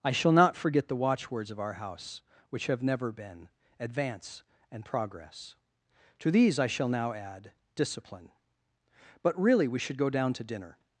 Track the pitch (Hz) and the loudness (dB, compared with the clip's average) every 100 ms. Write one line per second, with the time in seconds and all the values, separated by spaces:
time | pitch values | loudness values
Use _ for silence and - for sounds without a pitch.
0 | 139 123 170 165 180 - 165 147 - 127 | -2 2 6 8 6 4 0 0 0 -2
1 | 131 131 - 120 107 104 104 98 104 87 | 0 -2 -4 -8 -8 -8 -8 -8 -10 -12
2 | - - _ _ _ 120 - 123 131 127 | -16 -18 _ _ _ -6 -2 0 0 0
3 | 123 110 101 85 87 _ _ _ 120 123 | -4 -6 -14 -16 -20 _ _ _ -8 -4
4 | 139 98 - - _ _ _ 113 - 123 | -6 -8 -14 -20 _ _ _ -16 -6 -4
5 | 107 90 80 - - _ _ _ _ _ | -4 -8 -16 -18 -20 _ _ _ _ _
6 | _ _ 160 196 240 139 127 - 127 123 | _ _ 2 6 6 4 0 0 0 0
7 | 117 107 98 95 101 _ _ - 143 - | -2 -6 -12 -14 -18 _ _ -4 -4 -4
8 | - 92 87 _ _ _ _ _ _ _ | -12 -18 -18 _ _ _ _ _ _ _
9 | - _ 170 180 208 247 135 127 - 135 | -20 _ -2 4 4 6 4 0 -4 0
10 | 139 135 131 123 113 107 87 - _ _ | 2 2 0 -2 -6 -8 -10 -18 _ _